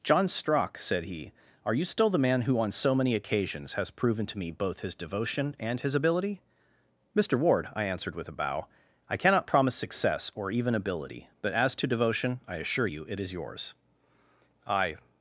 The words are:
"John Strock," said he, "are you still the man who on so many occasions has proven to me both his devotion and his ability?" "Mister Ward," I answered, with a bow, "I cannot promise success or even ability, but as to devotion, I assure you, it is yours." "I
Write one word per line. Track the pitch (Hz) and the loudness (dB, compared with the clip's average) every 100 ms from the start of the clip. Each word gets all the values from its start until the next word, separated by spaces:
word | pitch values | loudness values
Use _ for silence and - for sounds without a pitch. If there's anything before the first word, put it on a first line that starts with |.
"John | - 156 190 | 4 4 4
Strock," | - - 151 90 - | -2 2 2 0 -4
said | - 92 | -2 -2
he, | 87 85 71 _ _ _ | -2 -8 -10 _ _ _
"are | - | -2
you | 117 | 0
still | 180 - 220 | 0 2 4
the | 180 | 4
man | 127 127 | 4 4
who | 113 120 | 2 2
on | 110 | 2
so | - 139 | 2 2
many | 131 127 | 4 4
occasions | 110 - 104 90 78 71 | 2 2 0 0 -4 -6
has | - 92 | -6 -6
proven | - 120 110 | 0 2 2
to | 101 101 | -2 -4
me | 85 | -6
both | 80 98 - | -2 -4 -2
his | 95 | -8
devotion | - 80 98 117 - 143 139 | -8 -6 -4 -2 -2 -2 -4
and | 110 123 | -4 -2
his | 143 | 0
ability?" | 139 160 170 202 196 _ _ _ _ _ _ _ | 0 2 0 -2 -6 _ _ _ _ _ _ _
"Mister | 208 202 123 | 0 2 4
Ward," | 165 101 - | 4 4 2
I | 107 | -2
answered, | 101 90 - | -2 -2 -4
with | 82 78 | -6 -8
a | 73 | -4
bow, | 71 69 - _ _ _ _ | -2 -4 -6 _ _ _ _
"I | - | 0
cannot | 185 196 - | 4 2 4
promise | 143 131 | 2 4
success | - 98 - 104 76 - - | 0 -2 0 0 0 -4 -4
or | 98 | -2
even | 120 120 | 0 0
ability, | 113 95 85 67 60 - _ | 0 -2 -4 -6 -12 -16 _
but | 104 | -2
as | 92 127 | 0 0
to | - 139 | 0 -2
devotion, | 117 117 110 123 127 - | 2 2 2 -2 -4 -6
I | 85 | -6
assure | 78 - | -2 0
you, | 110 76 73 | 0 -2 -8
it | 98 | -6
is | 92 | -6
yours." | 87 64 - - - _ _ _ _ _ _ _ _ - | -6 -8 -8 -10 -12 _ _ _ _ _ _ _ _ -2
"I | 98 92 78 _ _ | 0 0 -4 _ _